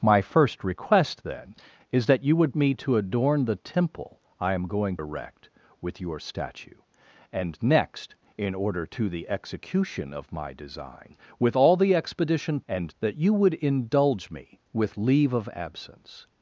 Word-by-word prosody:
My 105 Hz, -2 st, +7 dB
first 145 Hz, +6 st, +3 dB
request, 90 Hz, -2 st, +2 dB
then, -, -, -10 dB, 0.4 s
is 125 Hz, -3 st, +1 dB
that 135 Hz, -1 st, +5 dB
you 150 Hz, +3 st, +4 dB
would 165 Hz, -5 st, +3 dB
me 140 Hz, -2 st, +3 dB
to 130 Hz, -2 st, 0 dB
adorn 125 Hz, +8 st, +2 dB
the 110 Hz, -2 st, 0 dB
temple 170 Hz, -, -4 dB, 0.2 s
I 90 Hz, +1 st, 0 dB
am 90 Hz, 0 st, -3 dB
going 100 Hz, -2 st, -2 dB
erect 75 Hz, -1 st, -10 dB, 0.3 s
with 90 Hz, +2 st, -8 dB
your 85 Hz, -5 st, -6 dB
statue, -, -, -9 dB, 0.6 s
and 85 Hz, -5 st, -5 dB
next -, -, +1 dB, 0.2 s
(in 100 Hz, -2 st, -3 dB
order 95 Hz, -4 st, -3 dB
to 110 Hz, +2 st, -3 dB
the 85 Hz, -1 st, -8 dB
execution 185 Hz, -, -4 dB
of 70 Hz, -2 st, -11 dB
my -, -, -7 dB
design 70 Hz, -2 st, -15 dB, 0.2 s
with 120 Hz, +1 st, +3 dB
all 150 Hz, +7 st, +8 dB
the 195 Hz, +1 st, +5 dB
expedition 160 Hz, -3 st, 0 dB
and) 85 Hz, -4 st, -5 dB
that 110 Hz, -2 st, -2 dB
you 185 Hz, +7 st, +3 dB
would 195 Hz, -5 st, +4 dB
indulge 140 Hz, -, +1 dB
me 75 Hz, -6 st, -16 dB
with 110 Hz, -2 st, -2 dB
leave 135 Hz, +4 st, +3 dB
of 120 Hz, -4 st, -2 dB
absence. -, -, -12 dB
115 Hz, 160 wpm, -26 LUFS, 90-145 Hz, 0.6 s, all